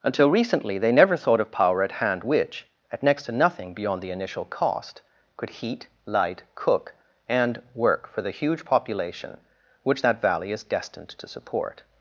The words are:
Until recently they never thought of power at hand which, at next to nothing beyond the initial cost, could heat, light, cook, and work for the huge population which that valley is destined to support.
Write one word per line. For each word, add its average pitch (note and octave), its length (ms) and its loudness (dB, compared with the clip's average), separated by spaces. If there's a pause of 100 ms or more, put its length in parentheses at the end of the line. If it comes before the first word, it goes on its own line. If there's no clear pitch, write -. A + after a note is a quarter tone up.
Until C#3+ 260 4
recently D#3 480 2
they A2+ 140 4
never F3 240 8
thought A#2 240 4
of G#2+ 120 -2
power F#2 320 4
at G2 100 -2
hand G2 300 -2
which, A#2+ 420 -2 (260)
at - 120 -8
next C#3+ 200 2
to - 80 -8
nothing A#2 420 0
beyond G2 280 -2
the F#2 100 -8
initial F#2 340 -6
cost, - 560 -6 (360)
could - 120 -8
heat, - 380 -10 (180)
light, F#2 380 -2 (120)
cook, - 380 0 (340)
and A#2+ 340 -2 (140)
work A2+ 380 0
for - 80 -4
the G2 100 -6
huge D#3 340 -4
population G2 720 -2 (460)
which C3 200 0
that A2+ 200 2
valley F#2 300 0
is G#2+ 120 -6
destined E2+ 460 -6
to - 180 -18
support. - 560 -8 (180)